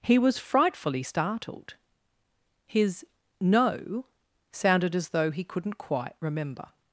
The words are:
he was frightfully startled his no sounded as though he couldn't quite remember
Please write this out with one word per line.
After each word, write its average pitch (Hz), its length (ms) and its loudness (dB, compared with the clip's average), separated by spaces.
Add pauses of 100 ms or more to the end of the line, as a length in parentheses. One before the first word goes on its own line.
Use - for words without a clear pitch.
he 240 140 4
was 254 220 4
frightfully 156 640 0
startled - 760 -6 (920)
his 208 380 0 (360)
no 220 640 2 (460)
sounded 180 420 2
as 175 140 -4
though 160 220 0
he 156 120 -8
couldn't 180 360 -8
quite 131 420 -6
remember 151 480 -6 (240)